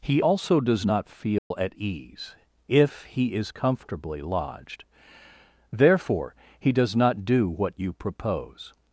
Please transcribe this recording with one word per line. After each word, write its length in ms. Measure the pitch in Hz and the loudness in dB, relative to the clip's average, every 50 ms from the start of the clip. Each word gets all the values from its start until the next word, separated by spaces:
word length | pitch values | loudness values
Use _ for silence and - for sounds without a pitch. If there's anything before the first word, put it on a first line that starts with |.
He 200 | - - 139 151 | -2 0 0 2
also 420 | - 160 196 190 - - 180 151 | 2 2 0 0 0 2 2 2
does 260 | 127 123 117 101 95 | 4 2 0 2 2
not 240 | 98 107 104 - - | 0 0 0 -2 -8
feel 460 | - - - 110 104 101 _ _ - - | -18 -8 -4 -2 -2 -2 _ _ -4 -4
at 160 | 92 95 - | -4 -4 -4
ease, 600 | - 104 101 90 73 64 62 - - - - - _ _ _ _ _ _ - | -8 -8 -6 -6 -8 -12 -16 -18 -18 -20 -20 -20 _ _ _ _ _ _ 2
if 360 | 123 143 147 143 - - - | 4 4 4 4 0 -14 -20
he 300 | - - 131 127 120 - | -8 -2 -2 -2 -2 -2
is 160 | 110 107 - | -4 -6 -6
comfortably 720 | - - - 131 131 - - - - 78 76 80 76 73 | -8 -2 -2 -2 -2 -2 -6 -10 -10 -10 -8 -10 -8 -8
lodged. 640 | 71 82 92 87 76 67 60 - - - - - - _ _ _ _ - - - - - - - - _ _ _ _ _ | -6 -4 -4 -4 -4 -6 -12 -14 -16 -18 -20 -20 -20 _ _ _ _ -20 -20 -20 -20 -20 -20 -20 -20 _ _ _ _ _
Therefore 640 | - 107 135 160 190 175 - - 113 82 71 - _ _ - - _ _ | 2 6 6 6 6 4 2 -2 -4 -4 -4 -10 _ _ -20 -20 _ _
he 140 | - 135 | 0 2
does 240 | 127 127 123 101 98 | 2 2 0 2 2
not 280 | 117 123 123 123 104 98 | 2 2 2 2 -2 -2
do 240 | 110 127 127 110 90 | 0 2 2 2 0
what 260 | 82 78 101 90 - | 0 -2 -4 -4 -2
you 160 | - 92 92 | -6 -6 -6
propose. 840 | 85 _ - 104 - - - 113 92 76 62 - - - - - _ _ _ _ | -6 _ -8 -8 -8 -4 -4 -4 -4 -4 -6 -10 -16 -20 -20 -20 _ _ _ _